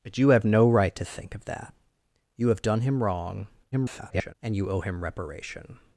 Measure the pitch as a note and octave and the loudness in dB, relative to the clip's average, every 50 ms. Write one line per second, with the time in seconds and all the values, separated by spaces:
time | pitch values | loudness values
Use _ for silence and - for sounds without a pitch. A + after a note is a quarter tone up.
0 | _ - - B2 C3 C#3 C3 A2 A2 A2 A2 A2+ A#2 A#2+ A#2 G#2+ G2 F2+ - - | _ -10 -2 2 6 6 6 6 6 4 6 6 6 6 6 4 4 2 -2 -6
1 | F2 - - - - - - - - - - - - - _ _ _ _ _ _ | -10 -10 -10 -14 -14 -14 -14 -14 -10 -10 -10 -10 -12 -16 _ _ _ _ _ _
2 | _ _ _ _ _ _ _ - A#2+ A#2+ A2 - - A2 G#2+ A2+ A#2+ C3+ C#3 C3 | _ _ _ _ _ _ _ -2 0 0 0 0 0 0 0 0 0 0 0 0
3 | A2+ G2+ F2+ F2 F2 F2 F#2+ G2+ G2+ - _ _ _ _ - C3 C3 A#2+ - - | 0 -2 -2 -4 -6 -8 -8 -10 -12 -14 _ _ _ _ -4 -2 -2 -4 -6 -12
4 | A#2 - - F#2+ - - - _ - A2+ G#2+ G2 G2 F#2 F#2+ F#2 - G2 F2+ F2 | -16 -6 -6 -6 -6 -6 -16 _ -6 -4 -2 -2 -2 -2 -4 -4 -4 -4 -6 -6
5 | E2+ D#2+ - - F2 D2+ D2 - - - - - - - - - _ _ _ | -6 -8 -8 -8 -12 -10 -12 -14 -14 -14 -14 -16 -16 -18 -20 -20 _ _ _